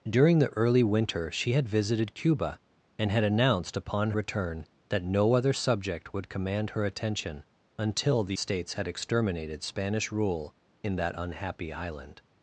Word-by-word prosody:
During 150 +9 +7
the 140 - +5
early 120 +3 +4
winter 105 -7 +1
she 120 - 0
had 140 -4 +2
visited 110 +1 +1
Cuba 160 -4 0 0.4
and 105 -2 0
had 115 +2 +3
announced 105 - +3
upon 105 +1 -1
return 100 -7 -3 0.2
that 105 -3 0
no 100 +6 +3
other 135 +2 +4
subject 100 -11 -1
would 100 -2 -6
command 100 +2 -3
her 110 - -2
attention 100 -8 -4 0.3
until 110 +3 +2
the 95 +1 -4
States 90 -4 -2
had 100 -3 -4
exterminated 85 -6 -2
Spanish 105 +2 -2
rule 90 -8 -2 0.3
in 100 -3 -2
that 85 -1 -2
unhappy 85 -1 -6
island. 75 -4 -9
105 Hz, 155 wpm, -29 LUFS, 90-110 Hz, 0.4 s, During